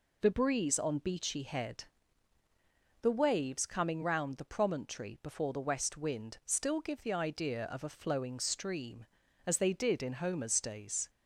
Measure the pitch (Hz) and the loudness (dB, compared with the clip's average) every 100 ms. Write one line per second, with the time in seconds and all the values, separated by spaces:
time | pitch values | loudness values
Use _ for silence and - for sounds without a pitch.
0 | _ _ 214 214 262 254 151 - 156 147 | _ _ 2 4 2 4 2 2 2 0
1 | 185 180 - 151 135 135 113 117 - _ | 0 -2 -4 -4 -4 -4 -4 -8 -14 _
2 | _ _ _ _ _ _ _ _ _ _ | _ _ _ _ _ _ _ _ _ _
3 | 233 233 294 202 131 131 - - 165 160 | 2 4 4 4 0 -2 -4 0 0 0
4 | 165 160 139 131 139 - 202 151 107 - | 0 0 0 -4 -8 0 2 2 -4 -8
5 | 104 107 151 - 147 139 139 135 - - | -8 -8 -12 -2 -2 0 -2 0 -2 -2
6 | 151 117 110 - - - 269 311 311 294 | -2 -2 -6 -12 -2 0 2 0 -2 -4
7 | 233 180 160 151 156 117 113 127 151 - | -2 0 0 0 -2 -2 -4 -6 -8 -4
8 | 165 139 127 127 - - 196 175 120 117 | 0 0 0 -2 -2 -2 -2 -4 -4 -10
9 | 117 _ _ _ - 170 190 185 247 160 | -18 _ _ _ -2 4 4 4 2 2
10 | 127 127 180 180 113 - 117 107 104 - | 0 -2 -2 -2 0 0 0 -8 -4 -4
11 | - _ | -4 _